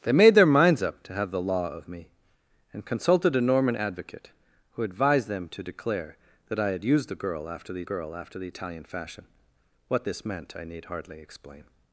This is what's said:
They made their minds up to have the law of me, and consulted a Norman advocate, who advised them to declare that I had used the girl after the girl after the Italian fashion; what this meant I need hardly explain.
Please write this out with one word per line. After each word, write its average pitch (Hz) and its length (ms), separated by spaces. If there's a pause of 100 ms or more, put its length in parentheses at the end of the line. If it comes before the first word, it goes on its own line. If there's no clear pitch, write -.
They 127 80
made 208 220
their 196 140
minds 151 340
up 85 220
to - 100
have 98 160
the 90 120
law 92 280
of 76 180
me, 87 200 (680)
and 107 120
consulted 175 500
a 127 60
Norman 127 340
advocate, 95 560 (400)
who - 100
advised 113 460
them 95 220
to - 140
declare 90 540 (300)
that 107 120
I 101 120
had 90 120
used 131 260
the 95 60
girl 82 320
after 82 240
the 90 120
girl 82 320
after 87 240
the 92 120
Italian 85 340
fashion; - 440 (600)
what 127 200
this 92 200
meant 95 320
I 85 80
need 82 220
hardly 85 340
explain. 73 440 (280)